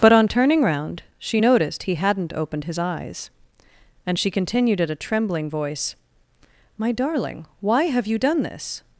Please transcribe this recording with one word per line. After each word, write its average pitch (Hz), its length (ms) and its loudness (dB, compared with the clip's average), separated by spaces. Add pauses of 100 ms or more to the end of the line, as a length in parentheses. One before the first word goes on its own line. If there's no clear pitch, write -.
But 220 100 8
on 226 160 6
turning 277 360 2
round, 160 400 -2 (160)
she - 220 -2
noticed 214 460 2
he 180 120 -2
hadn't 190 380 -2
opened 151 320 -6
his 165 120 -6
eyes; 170 520 -6 (760)
and 180 140 -2
she 196 100 -2
continued 202 520 0
at 160 100 0
a 156 40 -4
trembling 185 540 -2
voice: 151 460 -4 (800)
"My 220 140 -2
darling, 220 540 -4 (160)
why 233 240 2
have 247 200 0
you 220 140 -2
done 277 240 2
this? - 380 -10 (180)